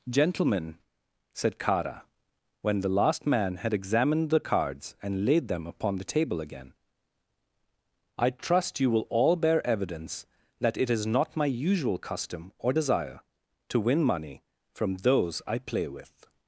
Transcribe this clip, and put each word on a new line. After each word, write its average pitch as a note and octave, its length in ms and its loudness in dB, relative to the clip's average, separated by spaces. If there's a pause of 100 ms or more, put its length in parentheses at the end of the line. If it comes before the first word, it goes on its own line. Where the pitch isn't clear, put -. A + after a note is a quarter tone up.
"Gentlemen," A#2+ 680 2 (540)
said - 260 -2
Kāra, D#2+ 420 0 (600)
when G#2 180 2
the F#2+ 100 0
last G#2 380 2
man G#2 300 2
had A2 160 -2
examined B2 580 0
the D#3+ 80 4
cards D2 640 -2
and G2 240 -2
laid C#3+ 220 2
them E2+ 200 -4
upon G2 300 -2
the F#2 60 -6
table A#2+ 380 -2
again, C#2 320 -12 (1400)
"I B2+ 140 2
trust - 480 -2
you C3 100 4
will A2 200 2
all C3 260 4
bear D#3+ 300 2
evidence F2 600 -4 (340)
that A#2 160 0
it A#2+ 140 0
is A2 160 0
not A#2+ 320 0
my D3+ 80 0
usual C#3 540 0
custom F2 580 -8
or B2+ 160 0
desire G2 520 0 (460)
to A#2 120 2
win C#3 240 2
money D#2 400 -2 (280)
from F#2+ 260 -2
those A2 500 2
I A#2 100 -2
play F#2 300 -4
with. - 400 -16 (180)